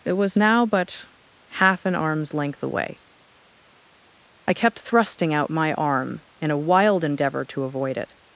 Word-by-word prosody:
It - - -1
was 195 0 0
now 220 +3 +5
but 195 -5 -2 0.4
half 190 -1 +3
an 185 -2 +1
arm's 155 -1 -2
length 145 - -4
away. 65 0 -4 1.5
I 185 - +4
kept 230 +4 +1
thrusting 200 -8 +1
out 145 -1 0
my 155 -1 0
arm 140 -4 -2 0.2
in 155 -1 -1
a 145 - 0
wild 185 +4 +4
endeavor 145 -2 -1
to 140 - -6
avoid 130 0 -4
it. - - -7
160 Hz, 160 wpm, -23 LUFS, 145-190 Hz, 1.5 s, now